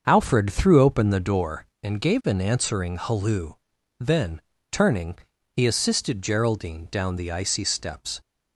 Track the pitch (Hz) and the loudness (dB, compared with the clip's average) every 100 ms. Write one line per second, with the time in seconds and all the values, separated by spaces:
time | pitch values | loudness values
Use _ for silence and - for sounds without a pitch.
0 | - 190 - 117 101 - 190 151 139 - | 4 2 4 0 2 2 6 8 6 4
1 | 104 98 90 98 82 76 - _ 101 104 | 2 2 0 -2 -2 -8 -14 _ -8 -2
2 | 147 254 151 98 95 120 - 104 87 87 | 0 0 0 -2 0 -2 -2 -2 -4 -6
3 | - 110 104 104 78 - _ _ _ _ | -4 -2 0 -2 -4 -14 _ _ _ _
4 | 120 160 90 82 _ _ _ - 202 104 | -2 0 -2 -8 _ _ _ 0 2 2
5 | 82 - _ _ _ - 120 - - 226 | -4 -10 _ _ _ 0 0 0 -2 -2
6 | - 107 95 107 117 107 87 80 82 107 | -4 -6 -2 0 0 -2 -6 -10 -6 -4
7 | 92 90 85 87 98 - 98 - 85 - | -2 -4 -6 -4 -4 -2 -4 -4 -6 -10
8 | - - _ _ _ | -10 -12 _ _ _